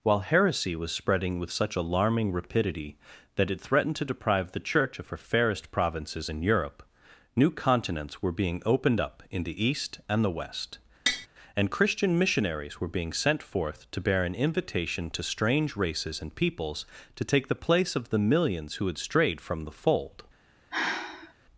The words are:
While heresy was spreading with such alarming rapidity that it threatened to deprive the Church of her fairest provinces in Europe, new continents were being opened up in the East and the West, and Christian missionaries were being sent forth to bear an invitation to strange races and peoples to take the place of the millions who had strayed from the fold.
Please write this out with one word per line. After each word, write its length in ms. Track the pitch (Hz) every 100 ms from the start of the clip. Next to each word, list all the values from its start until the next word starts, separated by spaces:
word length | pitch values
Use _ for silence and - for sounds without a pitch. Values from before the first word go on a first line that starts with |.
While 180 | 110 104
heresy 540 | 95 165 196 127 95
was 160 | 82 82
spreading 460 | - - 95 90 90
with 140 | 87
such 240 | - 107
alarming 560 | 92 85 87 107 113 107
rapidity 680 | 90 - 113 104 80 73 - - - _
that 160 | - 95
it 100 | 92
threatened 340 | - 143 - 156
to 80 |
deprive 480 | 139 - - 98 90
the 120 | -
Church 320 | - 160 - -
of 120 | -
her 80 | 82
fairest 520 | - 117 117 98 -
provinces 600 | - 85 80 78 82 78
in 120 | 78
Europe, 400 | 90 110 71 - - _ - - _ -
new 140 | 156
continents 720 | - 135 123 107 82 76 -
were 100 | 95
being 300 | 85 95 87
opened 340 | 107 127 - 110
up 240 | 73 - -
in 140 | 95
the 180 | 82 82
East 380 | 113 147 - - -
and 160 | 107
the 60 | 107
West, 480 | 80 71 - - - _ _ - - - - - -
and 160 | 104
Christian 480 | - 202 - 196 170
missionaries 600 | 185 - 98 76 73 -
were 80 | 85
being 240 | 90 82
sent 300 | - 143 151
forth 480 | - 98 78 - -
to 100 | -
bear 240 | 95 95
an 120 | 87 92
invitation 760 | 151 165 - 95 85 - 82
to 140 | -
strange 520 | - - 110 143 151 104
races 460 | 90 78 95 78
and 140 | 78 -
peoples 500 | 175 - 78 76 - - - -
to 80 |
take 240 | - 139 131
the 80 | 127
place 400 | - 175 185 143
of 140 | 123
the 100 | 107
millions 560 | 104 156 156 87 76 -
who 100 | 95
had 120 | 80
strayed 420 | - 160 143 80
from 240 | - 82
the 80 | 76
fold. 520 | - - 120 71 - - _ _ _ _ - - - - - - _ _